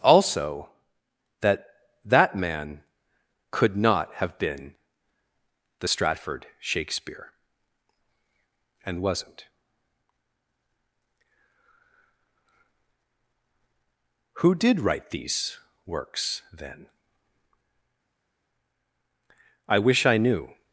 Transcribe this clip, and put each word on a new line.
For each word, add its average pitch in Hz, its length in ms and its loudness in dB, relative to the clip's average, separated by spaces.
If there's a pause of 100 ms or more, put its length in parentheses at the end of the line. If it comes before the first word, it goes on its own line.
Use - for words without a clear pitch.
Also, 76 640 4 (720)
that 101 240 2 (380)
that 127 320 4
man 76 460 -6 (680)
could 101 260 0
not 104 380 2
have 90 240 -4
been 73 360 -6 (1040)
the - 80 -6
Stratford 80 640 -4 (120)
Shakespeare, - 760 -10 (1500)
and 90 160 -6
wasn't. - 460 -6 (4000)
Who 180 200 4
did 214 260 2
write - 300 -2
these - 480 -8 (260)
Works, - 580 -8 (100)
then? 73 320 -16 (2750)
I 104 120 4
wish 123 280 2
I 117 100 4
knew. 110 360 0 (200)